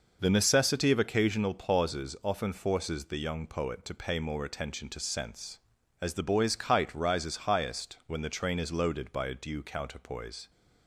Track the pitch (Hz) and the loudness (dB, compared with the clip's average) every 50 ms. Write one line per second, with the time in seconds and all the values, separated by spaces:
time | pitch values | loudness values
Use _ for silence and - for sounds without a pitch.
0 | _ _ _ _ 95 92 98 104 101 - - 135 131 - 143 131 - 139 135 113 | _ _ _ _ 4 6 6 6 6 6 4 4 4 4 0 2 4 4 6 4
1 | 110 - - 113 107 110 101 110 104 98 90 - - - 98 90 85 78 76 69 | 2 2 4 4 4 4 4 2 0 0 -2 -4 0 2 4 4 4 2 0 -6
2 | 67 67 - - - 101 95 - 110 101 90 - - 98 95 90 - - 82 73 | -6 -6 -10 -4 -2 -4 -2 -2 -2 -4 -4 -2 0 0 0 0 0 -2 -4 -6
3 | 69 _ 78 73 76 78 80 80 80 - - 85 73 65 60 - - - 85 - | -4 _ -6 -4 -2 -4 -4 -4 -6 -6 -4 -4 -4 -4 -4 -8 -10 -12 -12 -8
4 | - - 87 82 80 78 76 76 71 71 - - 80 73 71 - 69 67 - 73 | -4 -2 -2 -2 -2 -2 -2 -4 -4 -6 -6 -6 -6 -6 -6 -10 -10 -10 -10 -8
5 | - - - - 65 55 53 - - - - - _ _ _ _ _ _ _ _ | -6 -4 -4 -4 -6 -6 -10 -14 -14 -14 -14 -16 _ _ _ _ _ _ _ _
6 | 90 87 82 98 85 95 101 107 113 110 110 - - - 123 107 80 - - 76 | -6 -4 -2 -2 0 2 4 4 4 2 0 -4 2 2 4 4 4 0 -2 0
7 | 82 87 90 90 80 82 - - - - 104 92 76 62 60 - - - - _ | 0 2 2 0 -2 -4 -8 -4 0 2 2 2 2 -2 -6 -8 -10 -12 -14 _
8 | _ - 82 78 78 76 - - - 90 87 87 82 76 82 82 85 85 76 71 | _ -8 -6 -4 -4 -4 -2 0 0 0 2 2 0 0 2 4 4 4 2 0
9 | 67 - - 67 65 65 65 64 - 78 76 73 69 - - 76 71 69 - - | -4 -4 -2 -2 0 0 -2 -4 -6 -6 -4 -4 -6 -6 -6 -6 -6 -6 -8 -14
10 | _ - - 60 57 58 - - - _ _ _ _ _ _ _ _ | _ -8 -8 -8 -8 -10 -10 -12 -14 _ _ _ _ _ _ _ _